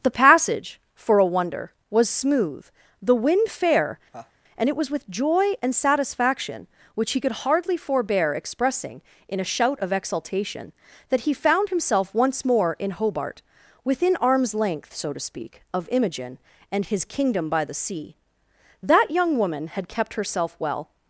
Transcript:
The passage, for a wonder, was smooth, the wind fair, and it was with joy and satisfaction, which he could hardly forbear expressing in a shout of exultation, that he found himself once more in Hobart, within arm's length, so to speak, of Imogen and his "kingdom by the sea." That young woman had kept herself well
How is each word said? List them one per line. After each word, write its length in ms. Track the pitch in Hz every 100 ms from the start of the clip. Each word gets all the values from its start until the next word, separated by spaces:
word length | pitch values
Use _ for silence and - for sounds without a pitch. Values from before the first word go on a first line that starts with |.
The 80 | 254
passage, 680 | - 262 320 - 143 - - _
for 240 | _ - 208
a 60 |
wonder, 480 | 185 180 175 151 - _ _
was 180 | 220 233
smooth, 560 | - 269 285 170 135 - _ _ _
the 120 | 202
wind 340 | 247 254 381 440
fair, 500 | - 349 247 147 - _ 120 - _ _
and 140 | - 254
it 60 |
was 160 | 302 269
with 180 | 285 -
joy 440 | 180 294 349 403 392
and 100 | 262
satisfaction, 920 | 247 - 294 269 - 247 262 - 117 - _ -
which 200 | - 220
he 60 | 262
could 240 | 262 220
hardly 320 | 254 320 349
forbear 600 | 349 - 269 202 196 156
expressing 680 | 143 - - 254 - 127 123 _ _ -
in 120 | 190
a 140 | 185
shout 260 | - 247 285
of 140 | 180
exultation, 800 | 190 - 170 - 190 208 - 117 _ _ - _
that 140 | 254
he 100 | 302
found 380 | 277 311 339 415
himself 440 | 359 - 202 190
once 300 | 220 262 -
more 320 | 254 240 175 -
in 140 | 196
Hobart, 500 | 170 220 151 139 - _ _ _ _ 254
within 320 | 262 359 370
arm's 360 | 247 269 247
length, 400 | 214 214 170 -
so 200 | - 156
to 60 | 139
speak, 420 | - - 110 - _
of 160 | 185 165
Imogen 480 | 254 214 151 123 127 _ _ _
and 160 | 202 196
his 200 | 190 -
"kingdom 420 | - 277 196 160
by 160 | 160
the 100 | 147
sea." 400 | 143 - 175 147 - _ _ _ _ _ _
That 280 | 185 339 440
young 280 | 339 349 269
woman 300 | 190 151 156
had 200 | - 180
kept 280 | - - -
herself 380 | 196 190 170 -
well 300 | 156 123 156 _